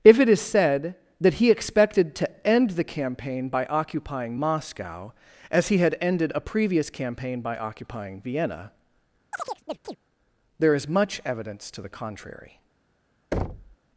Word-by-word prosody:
If 220 +3 +12
it 270 - +7
is 210 -4 +6
said 175 -6 +2 0.2
that 185 +2 +5
he 235 0 +6
expected 210 -7 +3
to - - -5
end 235 +1 +5
the 170 -1 -1
campaign 130 -3 -6
by 130 0 -1
occupying 145 -6 -4
Moscow 105 - -5 0.4
as 175 +1 +3
he 200 -3 +3
had 170 -2 +3
ended 175 -2 0
a 150 - -2
previous 185 -9 0
campaign 125 -1 -7
by 115 -1 -5
occupying 110 -3 -10
Vienna, 145 +8 -5 1.9
there 155 -2 +5
is 145 0 -3
much 195 +5 0
evidence 110 -4 -7
to 110 - -13
the 100 - -13
contrary. 110 -2 -14
150 Hz, 135 wpm, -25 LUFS, 120-185 Hz, 1.9 s, If